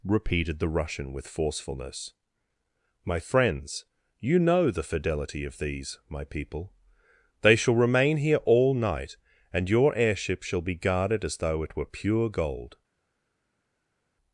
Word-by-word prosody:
repeated 85 -5 -1
the 85 - -1
Russian 75 -4 -4
with 70 - -10
forcefulness. 70 -4 -6 0.9
"My 85 -1 -2
friends, 80 - 0 0.3
you 155 +12 +3
know 175 0 +4
the - - -5
fidelity 75 -2 -4
of 70 - -11
these, 70 -2 -7
my 70 - -9
people. 75 +4 -10 0.7
They 110 +1 +9
shall 115 +2 +2
remain 125 +5 +4
here 150 +1 +3
all 130 +3 +6
night, 110 -6 -3 0.3
and 90 +1 -2
your 125 +7 +5
airship 105 -5 0
shall 90 - -3
be 90 +1 -4
guarded 95 +4 0
as - - -4
though 80 -1 -2
it - - -11
were - - -4
pure 110 +3 -1
gold. - - -6
90 Hz, 140 wpm, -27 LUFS, 75-120 Hz, 0.9 s, They